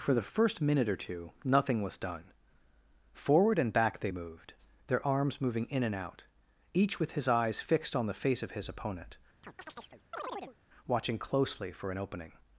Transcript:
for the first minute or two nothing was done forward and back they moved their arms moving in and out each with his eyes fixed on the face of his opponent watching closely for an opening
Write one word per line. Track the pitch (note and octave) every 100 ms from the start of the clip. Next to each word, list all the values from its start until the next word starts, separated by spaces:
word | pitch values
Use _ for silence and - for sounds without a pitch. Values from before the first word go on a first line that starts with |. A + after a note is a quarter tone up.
for | -
the | B2
first | - - A3+ -
minute | D3 D3 G#2+
or |
two | F#2+ - F2 E2+ -
nothing | C3 C3+ C3+ A2+
was | G2
done | - F#2 E2 F2+ - _ _ _ _ _ _ _
forward | - - D3+ G#3 G3+
and | A#2+
back | A#2 A2+ -
they | G2+
moved | F2+ E2+ D#2+ - - - - -
their | B2+
arms | C#3+ C3+ C#3+ -
moving | C3 A2+
in | A#2 C3+
and | A#2+
out | G2 F2 - - _ _ _ _
each | E3+ G3+ -
with | D#3+
his | D3+ C3
eyes | A#2 A2+ G#2+
fixed | - D#3+ - C3
on | A2
the |
face | - C#3 B2
of | A2
his | A2 G2
opponent | - G#2+ F#2 E2 - - _ - - - A#3+ - - _ E4 B4+ A4+ C4 - _ - -
watching | A#2+ - A2+
closely | - C#3 C3+ - F#2
for | E2+ G2
an | F#2
opening | G2 F2 D#2+ - _